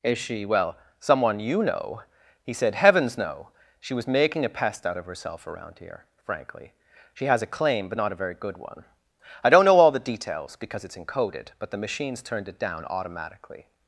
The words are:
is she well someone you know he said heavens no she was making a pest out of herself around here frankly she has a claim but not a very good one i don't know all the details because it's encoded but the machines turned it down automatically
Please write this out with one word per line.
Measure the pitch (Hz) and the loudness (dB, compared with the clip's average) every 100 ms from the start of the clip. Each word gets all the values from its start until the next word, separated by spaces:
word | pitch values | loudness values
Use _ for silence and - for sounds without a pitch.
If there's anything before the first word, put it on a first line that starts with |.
is | 120 120 | -2 -4
she | - 113 | -4 -8
well | 101 107 85 - _ _ | 0 0 0 -6 _ _
someone | - 135 117 104 | 2 4 4 0
you | 110 185 | -2 0
know | 214 - - 113 - _ _ _ | 0 -2 -8 -12 -16 _ _ _
he | - | -12
said | 117 117 | -2 -2
heavens | 101 196 185 127 - | 6 6 6 0 -2
no | 87 71 - _ _ _ | -6 -6 -16 _ _ _
she | - | -6
was | 123 117 | -6 0
making | 131 156 160 | 2 2 2
a | 120 | -4
pest | - 113 - | -2 -4 -2
out | 87 90 | -6 -6
of | |
herself | 87 87 - 82 | -10 -10 -10 -10
around | 82 82 80 85 | -12 -12 -14 -16
here | 87 85 _ _ | -18 -18 _ _
frankly | - 82 64 - - _ _ - - | -8 -8 -8 -18 -20 _ _ -20 -20
she | - | -6
has | 135 120 | 2 2
a | 110 | 2
claim | - 156 117 95 | -2 0 0 -2
but | 110 | -4
not | 104 | -4
a | 92 | -4
very | 95 | -6
good | 87 101 87 | -6 -10 -10
one | - - - _ _ _ - - | -16 -18 -20 _ _ _ -20 0
i | 127 | 8
don't | 170 196 | 8 10
know | 185 | 10
all | 160 | 8
the | 135 | 6
details | 127 110 - 80 71 - | -4 -6 -6 -8 -10 -12
because | 110 107 | -10 -10
it's | 92 95 | -10 -14
encoded | 82 135 107 67 - _ | -8 -2 -2 -4 -14 _
but | - | -10
the | 104 | -6
machines | 104 - 139 123 | -6 -6 -6 -8
turned | - 110 98 | -6 -6 -6
it | 90 | -6
down | 104 82 | -6 -6
automatically | 82 92 90 87 78 - - - - _ | -6 -6 -6 -10 -12 -14 -20 -20 -20 _